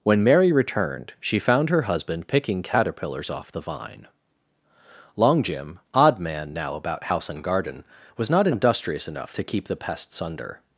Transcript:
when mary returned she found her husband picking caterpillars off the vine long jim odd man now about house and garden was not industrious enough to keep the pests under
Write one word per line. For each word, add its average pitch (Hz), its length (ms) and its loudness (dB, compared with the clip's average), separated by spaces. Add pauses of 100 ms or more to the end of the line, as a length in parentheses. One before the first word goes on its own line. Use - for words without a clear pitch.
when 104 200 6
mary 170 280 6
returned 92 680 0
she - 180 -2
found 135 320 2
her 151 140 2
husband 85 440 -4
picking 110 360 0
caterpillars 78 680 -2
off - 220 -10
the - 80 -8
vine 104 480 -12 (1080)
long 135 240 6
jim 76 380 -6 (140)
odd 135 260 6
man 76 340 -6
now 78 200 -6
about 80 380 -6
house 87 220 -2
and 76 120 -10
garden 80 400 -2 (320)
was 113 140 -4
not 190 180 4
industrious 110 600 0
enough 73 280 -10
to - 100 -4
keep - 240 -4
the 85 80 -4
pests - 440 -8
under 82 400 -8 (180)